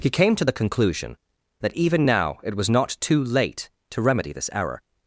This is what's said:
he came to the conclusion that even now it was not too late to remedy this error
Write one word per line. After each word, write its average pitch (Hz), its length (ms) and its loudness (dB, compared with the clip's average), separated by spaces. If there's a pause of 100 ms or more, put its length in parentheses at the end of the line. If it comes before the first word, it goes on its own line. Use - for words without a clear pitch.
he 143 80 0
came 208 260 4
to 175 100 -2
the 135 100 2
conclusion 95 640 0 (420)
that 104 140 -4
even 165 340 2
now 90 380 0
it - 100 -6
was 98 160 -2
not 120 300 2
too 151 240 0
late 120 440 -2 (220)
to - 120 -6
remedy 110 300 0
this 67 220 -8
error 80 260 -4 (260)